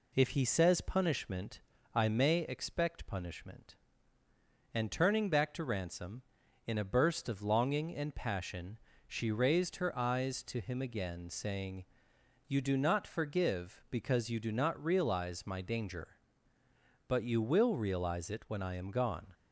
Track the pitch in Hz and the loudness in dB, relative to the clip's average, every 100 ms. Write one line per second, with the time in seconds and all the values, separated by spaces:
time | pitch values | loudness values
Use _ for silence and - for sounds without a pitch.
0 | _ - 131 147 127 - 170 180 - 190 | _ 2 2 2 2 6 6 6 2 0
1 | 180 143 - 92 101 - _ _ _ 117 | 2 0 -2 -6 -6 -12 _ _ _ 2
2 | 110 110 143 170 160 131 - - 170 - | 2 4 4 2 0 -6 -4 0 0 -2
3 | - 98 87 - - - - - _ _ | -6 -4 -4 -8 -12 -16 -18 -20 _ _
4 | _ _ _ _ _ _ _ 117 110 - | _ _ _ _ _ _ _ -2 -2 2
5 | 180 214 208 151 151 - 147 101 90 - | 4 4 4 2 2 -2 -2 0 -2 -6
6 | 92 117 _ _ _ _ - 110 98 127 | -8 -10 _ _ _ _ -2 -2 2 2
7 | 160 - - 98 104 110 127 147 160 156 | 2 0 -6 -4 2 4 4 0 -2 -4
8 | 147 - 120 95 - 92 87 110 - - | -6 -4 -2 -2 -4 -8 -8 -12 -18 -20
9 | _ - 113 107 127 170 180 - 180 135 | _ -4 -2 2 4 4 0 -4 -4 -2
10 | 123 127 131 131 - 123 117 127 131 113 | 0 0 -2 -4 -6 -6 -4 -4 -4 -4
11 | 90 87 87 - 107 98 95 92 92 _ | -4 -4 -8 -6 -4 -2 -4 -8 -12 _
12 | _ _ _ _ _ 139 135 135 147 196 | _ _ _ _ _ -2 2 2 2 0
13 | - - 147 170 165 92 90 - _ 120 | -2 -4 -2 0 2 0 -6 -14 _ -6
14 | - 123 113 117 110 110 151 143 151 185 | 0 0 2 -2 -2 0 0 -2 0 2
15 | 143 92 90 87 - 95 90 113 107 87 | 2 0 -2 -6 -6 -6 -2 -4 -4 -6
16 | - _ _ _ _ _ _ _ _ _ | -10 _ _ _ _ _ _ _ _ _
17 | _ 127 120 113 113 175 247 160 104 90 | _ -2 2 2 4 4 4 2 0 2
18 | 87 87 85 107 - 104 92 90 92 113 | 0 -2 -4 -8 -6 -4 -4 -4 -2 0
19 | 123 82 95 - _ | 0 -2 -8 -20 _